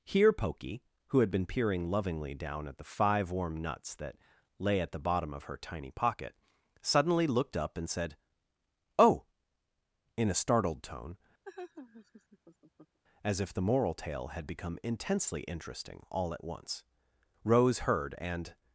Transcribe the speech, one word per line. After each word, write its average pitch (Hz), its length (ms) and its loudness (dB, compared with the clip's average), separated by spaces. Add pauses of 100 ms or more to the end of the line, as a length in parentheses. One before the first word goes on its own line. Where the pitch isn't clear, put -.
Here 208 300 6
Pokey, 90 500 -4 (240)
who 135 120 4
had 107 120 6
been 95 140 2
peering 98 400 0
lovingly 85 480 -2
down 73 340 -6
at 69 100 -12
the 78 60 -16
five 104 480 2
warm 85 300 -2
nuts - 340 -6
that. 73 220 -10 (400)
lay 98 220 0
at 82 120 -2
the 80 80 -8
bottom 82 340 -2
of 69 120 -10
her 71 120 -10
tiny 71 320 -10
pocket, - 460 -4 (480)
suddenly 165 420 4
looked 123 320 0
up 76 220 -4
and 82 100 -4
said," 85 260 -4 (840)
Oh!" 220 260 8 (920)
in 113 120 2
a 90 60 0
startled 95 480 2
tone, 69 340 -12 (2000)
as 101 160 0
if 95 120 -4
the 98 100 -2
moral 104 320 2
tale 69 340 -8
had 80 180 -8
become 85 380 -8
intensely 117 560 -4 (140)
interesting - 540 -12
all 87 240 -2
at - 120 -10
once. - 400 -10 (580)
Rose 120 380 6
heard 73 380 0
and 87 360 -6 (200)